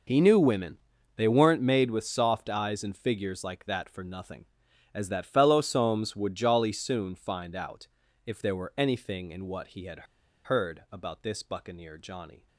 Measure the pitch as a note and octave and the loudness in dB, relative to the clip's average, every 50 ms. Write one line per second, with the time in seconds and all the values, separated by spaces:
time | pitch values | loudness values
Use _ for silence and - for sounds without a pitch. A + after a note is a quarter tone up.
0 | _ - B2+ C#3+ E3+ G3 A3 G#3 D#3 B2+ G#2+ F#2+ F#2 D#2+ D#2+ - _ _ _ _ | _ 2 2 6 6 8 8 8 6 4 4 2 -4 -8 -12 -18 _ _ _ _
1 | _ _ _ - A2+ A2 A#2 C3+ D#3 D#3+ E3 - B2+ B2+ C3 C3 C3 A#2+ A2 A2 | _ _ _ 0 2 4 6 6 6 6 6 2 2 2 4 4 2 2 0 -4
2 | - - - - A#2+ A2+ A2+ A2+ _ - G#2 G#2 G#2 G#2 G#2+ G2+ - G2+ G2 - | -4 -4 -2 0 2 2 2 0 _ -6 -4 -4 -2 -4 -4 -6 -6 -10 -10 -4
3 | _ C3 A#2+ G2 G2 F#2+ F#2 - - F#2 F#2 - - - G2 F#2 - - - - | _ -2 -2 -2 -4 -8 -8 -8 -8 -10 -10 -10 -8 -6 -6 -6 -6 -10 -12 -14
4 | F#2 F2+ F#2 F2+ F#2 - D#2+ - - _ _ _ _ _ _ _ _ _ _ G#2 | -12 -10 -12 -12 -12 -14 -16 -18 -18 _ _ _ _ _ _ _ _ _ _ -8
5 | G#2 F#2 G2+ F#2 F2+ - - C#3 C#3 D3 D3+ D3+ D3 - - C3+ A#2 A#2 A2 G#2+ | -6 -4 -4 -6 -6 2 4 6 8 8 6 4 2 2 2 2 2 4 2 0
6 | G#2+ G#2+ - G#2 G#2 G2+ F#2+ F#2+ A#2 A#2 A#2 A#2 A#2 A2 G2+ - - - C3 A#2 | -2 -4 -4 -4 -4 -4 -2 0 2 4 4 4 2 0 -2 -4 -4 -2 -2 -2
7 | G2 F#2+ F#2 - - - F#2+ F2+ F2 F2 F2 F#2 E2 C2 - - - _ _ _ | -2 -4 -8 -10 -8 -8 -6 -6 -8 -10 -8 -10 -10 -10 -12 -18 -20 _ _ _
8 | _ _ _ _ _ - G#2+ - - G#2 F#2+ F#2 F#2 - _ - C#3 C#3 B2 A#2 | _ _ _ _ _ -12 -10 -4 -4 -4 -2 -2 -6 -8 _ -2 0 0 0 -2
9 | - - G2 F#2 F#2 E2+ D#2 F#2 F#2+ F#2 F#2 F#2 - - - G2 F2+ F#2 E2 - | -4 -8 -8 -8 -8 -12 -12 -12 -10 -8 -8 -10 -10 -12 -14 -14 -12 -12 -14 -16
10 | - _ _ _ _ _ _ _ _ - C3+ A#2+ F#2+ E2 D#2+ - - _ - F#2 | -18 _ _ _ _ _ _ _ _ -2 0 0 0 -2 -8 -14 -18 _ -16 -12
11 | F#2 F2 D#2 _ - A2 G2+ - - _ G2 F2 _ - F2 E2+ E2+ D#2+ D#2 E2 | -10 -12 -12 _ -8 -8 -8 -8 -8 _ -10 -10 _ -14 -16 -16 -16 -16 -18 -18
12 | - - F#2+ F2+ E2 D#2+ - - _ _ _ | -16 -14 -14 -14 -14 -16 -18 -20 _ _ _